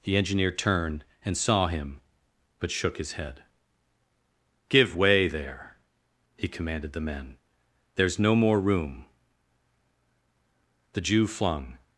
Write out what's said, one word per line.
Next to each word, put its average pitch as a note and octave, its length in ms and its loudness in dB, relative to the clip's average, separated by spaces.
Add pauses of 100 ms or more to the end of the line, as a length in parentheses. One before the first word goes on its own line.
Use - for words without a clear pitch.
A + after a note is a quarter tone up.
The G2 140 0
engineer F#2+ 340 0
turned E2+ 540 -2 (180)
and F#2+ 140 -4
saw G2 300 2
him, C#2+ 340 -6 (580)
but F2 120 -6
shook - 260 -4
his D2+ 160 -10
head. C#2+ 300 -12 (1300)
"Give A2+ 280 4
way F#2+ 320 6
there!" - 540 -8 (560)
he - 100 -6
commanded D#2+ 460 -6
the E2 80 -8
men; C#2+ 360 -10 (600)
"there's F#2 200 2
no G#2+ 200 4
more A2 240 4
room." D#2 460 -2 (1900)
The G2+ 80 -4
Jew G#2 260 2
flung D2 520 -4 (180)